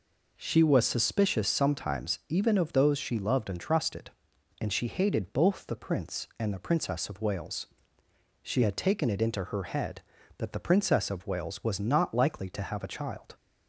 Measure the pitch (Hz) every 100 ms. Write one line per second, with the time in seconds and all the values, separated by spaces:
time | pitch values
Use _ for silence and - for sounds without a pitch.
0 | _ _ _ _ - 165 160 135 - 117
1 | - - 202 - 101 - 143 147 - 135
2 | - - _ 170 160 107 - 131 147 143
3 | - 117 98 127 107 90 - 160 - -
4 | - _ _ _ _ _ 110 - 117 -
5 | 202 143 90 - 175 190 - 107 - 151
6 | 82 - - - 107 95 - 165 - 85
7 | - 98 110 95 - - - _ _ _
8 | _ _ _ _ - 131 113 - 190 202
9 | 123 101 113 104 90 101 95 147 92 -
10 | _ _ - - 113 98 - 190 - 127
11 | - 92 - 90 82 - 113 90 104 151
12 | 180 117 143 - 95 - 95 104 95 -
13 | 143 98 - - _ _